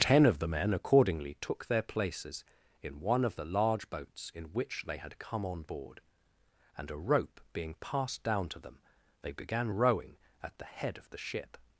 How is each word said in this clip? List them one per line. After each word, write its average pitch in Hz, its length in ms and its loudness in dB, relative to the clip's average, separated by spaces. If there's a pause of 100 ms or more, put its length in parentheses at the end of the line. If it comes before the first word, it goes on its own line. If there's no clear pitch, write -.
Ten 147 240 10
of 90 140 6
the - 80 0
men 82 260 2
accordingly 82 640 4
took - 280 -6
their 113 160 0
places - 600 -4 (380)
in 69 200 -8
one 120 220 2
of 113 120 -2
the 78 100 -6
large 104 460 0
boats - 440 -10
in 82 120 -10
which 107 420 -6
they 78 80 -4
had 71 240 -12
come 104 260 -4
on 87 180 -6
board, 73 360 -10 (800)
and 73 120 -8
a 76 60 -6
rope 104 460 -2 (100)
being 80 300 -6
passed - 420 -4
down 101 260 0
to 85 100 -12
them 69 200 -16 (440)
they 71 100 -6
began 117 360 -4
rowing 101 500 0 (220)
at - 180 -10
the - 120 -12
head - 300 -6
of - 140 -20
the - 60 -12
ship. - 380 -8 (240)